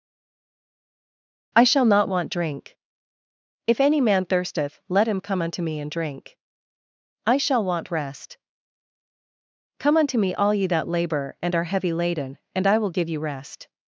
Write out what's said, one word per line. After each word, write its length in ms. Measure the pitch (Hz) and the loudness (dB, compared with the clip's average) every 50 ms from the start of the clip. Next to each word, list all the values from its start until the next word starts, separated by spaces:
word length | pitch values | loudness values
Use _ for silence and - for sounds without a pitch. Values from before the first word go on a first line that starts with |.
| _ _ _ _ _ _ _ _ _ _ _ _ _ _ _ _ _ _ _ _ _ _ _ _ _ _ _ _ _ _ _ | _ _ _ _ _ _ _ _ _ _ _ _ _ _ _ _ _ _ _ _ _ _ _ _ _ _ _ _ _ _ _
I 80 | 226 254 | 4 4
shall 220 | - - 277 254 | 4 4 4 4
not 220 | 226 202 202 202 | 6 4 4 4
want 240 | - 190 180 165 - | 2 0 -2 -2 -2
drink. 460 | - 175 170 156 143 139 _ - _ _ _ _ _ _ _ _ _ _ _ _ _ _ _ _ _ _ _ | -4 -4 -2 -2 -4 -8 _ -16 _ _ _ _ _ _ _ _ _ _ _ _ _ _ _ _ _ _ _
"If 120 | - 233 - | -2 0 2
any 220 | 269 285 311 302 | 4 2 4 4
man 240 | 262 226 202 190 185 | 4 4 2 2 2
thirsteth 560 | _ 190 180 180 - - 170 147 143 - _ _ _ | _ 0 0 0 -2 -2 -2 -4 -4 -6 _ _ _
let 180 | 180 196 226 | 0 2 2
him 140 | 233 202 190 | 2 -2 -4
come 200 | - - 202 180 | -2 -2 -2 -2
unto 200 | 165 165 - - | -2 -2 -4 -4
me 180 | 170 160 156 151 | -4 -4 -4 -4
and 120 | 147 151 | -6 -6
drink." 460 | - 170 165 151 139 135 _ - _ _ _ _ _ _ _ _ _ _ _ _ _ _ _ _ _ _ _ | -4 -4 -4 -4 -6 -10 _ -20 _ _ _ _ _ _ _ _ _ _ _ _ _ _ _ _ _ _ _
I 120 | 233 254 | 0 0
shall 260 | 277 - - 277 233 202 | 0 2 0 0 0 2
want 280 | 185 175 170 - - | 0 -2 -2 -2 -2
rest. 460 | 175 160 147 135 139 - - _ - _ _ _ _ _ _ _ _ _ _ _ _ _ _ _ _ _ _ _ _ _ _ _ _ _ _ _ _ _ | -4 -4 -4 -4 -10 -14 -18 _ -20 _ _ _ _ _ _ _ _ _ _ _ _ _ _ _ _ _ _ _ _ _ _ _ _ _ _ _ _ _
"Come 180 | - 285 302 | 0 2 4
unto 200 | 320 302 277 - | 4 2 2 2
Me 160 | 233 202 185 - | 0 0 0 0
all 200 | - 202 208 214 | 0 0 2 2
ye 140 | 202 196 | 2 0
that 200 | 170 175 160 - | 0 0 0 0
labor 500 | - 170 170 170 160 170 143 139 135 - _ | -2 -2 -2 -2 -2 -2 -4 -4 -6 -8 _
and 120 | - 175 170 | -4 -2 -2
are 120 | 170 170 | -2 -2
heavy 280 | 160 190 190 185 175 165 | -2 -4 -2 -2 -2 -2
laden, 440 | 165 170 175 175 165 139 131 139 _ _ _ _ | 0 -2 -2 -2 -4 -6 -8 -10 _ _ _ _
and 100 | 190 185 | 0 2
I 120 | 196 208 | 2 2
will 120 | 226 220 190 | 2 0 -2
give 200 | 160 180 170 165 | -2 -2 -2 -2
you 100 | 165 147 | -2 -4
rest." 480 | 156 151 143 135 135 - - _ - _ _ _ _ | -4 -6 -6 -8 -12 -16 -18 _ -20 _ _ _ _